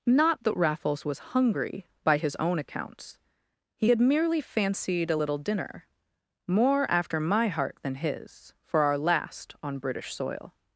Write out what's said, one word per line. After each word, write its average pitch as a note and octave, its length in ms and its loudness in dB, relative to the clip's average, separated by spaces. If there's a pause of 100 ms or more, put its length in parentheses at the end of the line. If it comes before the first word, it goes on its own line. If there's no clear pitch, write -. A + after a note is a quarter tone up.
Not D4+ 380 4
that - 140 0
Raffles D#3 480 0
was D3 140 -4
hungry G3+ 680 0 (180)
by D3+ 140 4
his D3+ 200 -2
own E3+ 200 0
accounts; - 640 -8 (560)
he A3 160 2
had A#3 100 4
merely D4+ 420 2
fancied F#3 720 -2
a D#3 60 2
little D3 240 0
dinner, F3 460 -4 (640)
more C4 440 2
after E3+ 280 0
my G3+ 300 2
heart D3 340 -4
than C3+ 120 -4
his, - 580 -6 (100)
for - 180 0
our C#3+ 180 2
last - 640 -2
on C#3 160 -6
British - 360 -6
soil. - 380 -6 (220)